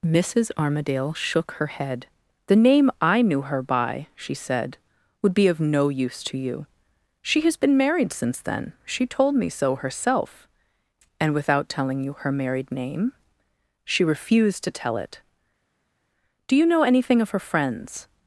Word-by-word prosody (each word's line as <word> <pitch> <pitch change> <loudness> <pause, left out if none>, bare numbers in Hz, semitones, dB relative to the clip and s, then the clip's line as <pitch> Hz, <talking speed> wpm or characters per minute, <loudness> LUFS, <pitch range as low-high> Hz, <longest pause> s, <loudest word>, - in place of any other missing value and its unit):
Missus 180 +8 +1
Armadale 145 -2 -2
shook 165 0 -2
her 150 - -3
head, 130 -3 -7 0.4
"The 195 - +5
name 265 +4 +7
I 230 - +5
knew 150 - +2
her 135 -1 -4
by," 125 +3 -2
she - - -8
said, - - -5 0.4
"would 200 -3 +3
be 200 0 +5
of 175 -3 +2
no 145 -2 +2
use 130 -2 -4
to 130 - -5
you. 130 +3 -6 0.6
She 310 - +2
has 330 -1 +2
been 280 - +4
married 280 +6 +2
since - - -4
then; - - -6
she 255 - -2
told 270 +2 +1
me 240 - +1
so 135 -1 -1
herself." 135 - -3 0.7
"And 155 -1 +1
without 145 -1 +1
telling 135 -1 -3
you 140 +1 -6
her 140 -1 -4
married 130 -1 -4
name?" 145 - -4 0.7
"She - - +1
refused 200 +6 +2
to - - -3
tell - - -5
it." - - -9 1.3
"Do 265 - +4
you 315 +3 +6
know 335 -2 +4
anything 255 -2 +4
of 220 - -1
her 200 - -2
friends?" 140 -10 -4
155 Hz, 165 wpm, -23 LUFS, -, 1.3 s, name